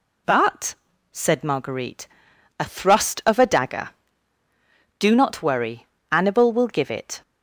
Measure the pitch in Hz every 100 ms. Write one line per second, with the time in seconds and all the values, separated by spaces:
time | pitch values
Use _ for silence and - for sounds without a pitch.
0 | _ _ - 208 392 - - - _ _
1 | _ - - 160 156 135 139 131 123 -
2 | - _ _ _ _ - 151 - 185 214
3 | - - - 220 254 143 127 - - _
4 | _ _ _ _ _ _ _ _ _ _
5 | 202 233 269 - 156 127 113 117 _ _
6 | _ 160 190 196 240 226 240 - 139 110
7 | - - _ _